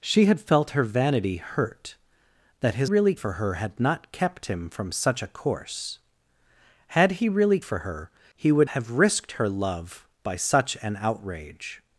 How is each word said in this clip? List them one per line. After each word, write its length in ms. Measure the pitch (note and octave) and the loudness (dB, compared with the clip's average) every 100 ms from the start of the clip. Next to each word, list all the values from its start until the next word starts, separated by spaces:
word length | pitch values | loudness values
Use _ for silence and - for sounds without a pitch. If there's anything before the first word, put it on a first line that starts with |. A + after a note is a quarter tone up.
She 240 | - G#3+ | 2 4
had 160 | G3+ G3 | 6 4
felt 300 | - D3+ D3 | 4 2 4
her 120 | C#3+ | 0
vanity 540 | A2+ A#2 C#3 C3 F#2+ F#2 | 0 0 2 2 0 -4
hurt, 580 | - - A#2 - - - _ _ _ _ _ _ | -6 -4 -4 -6 -20 -20 _ _ _ _ _ _
that 160 | B2 | -2
his 160 | G#2+ | 0
really 300 | C#3 G#3 G3+ | 2 4 4
for 180 | F#2 G#2 | 2 -6
her 200 | E2+ G#2 | -2 -2
had 260 | E2+ G#2+ - | -2 -6 -2
not 320 | B2+ D#3 - | -2 -2 -8
kept 360 | - F3+ - - | -2 -2 -2 -8
him 220 | F2+ E2+ | -6 -6
from 220 | - F#2+ | -8 -6
such 300 | - C3+ B2+ | -2 -2 -2
a 60 | - | -8
course; 720 | - C#3+ F#2+ - - - - _ _ _ _ _ _ _ _ _ | -6 -4 -4 -8 -12 -12 -16 _ _ _ _ _ _ _ _ _
had 260 | E3 F#3+ | 2 2
he 160 | F3+ A3+ | 2 0
really 300 | G3 G#3 G3 | 2 2 2
for 160 | - F#2+ | 0 -6
her, 300 | F#2+ D#2 D#2+ _ _ _ | -6 -10 -12 _ _ _
he 160 | D#3 | 2
would 180 | D3 D3 | 4 4
have 220 | C3+ A#2 | 2 -4
risked 420 | A#2+ G3+ - - | 2 2 2 -8
her 140 | - G#2+ | -2 -2
love 560 | G2 G2 F2 E2+ - _ _ | 0 -2 -4 -8 -18 _ _
by 140 | G2+ F#2 | -8 -6
such 400 | - C#3+ C3 - | 2 2 2 -6
an 160 | A2 G#2 | -6 -2
outrage. 840 | A2 G#2 G2 E2 D2+ - - - _ | -2 -4 -8 -10 -12 -16 -16 -16 _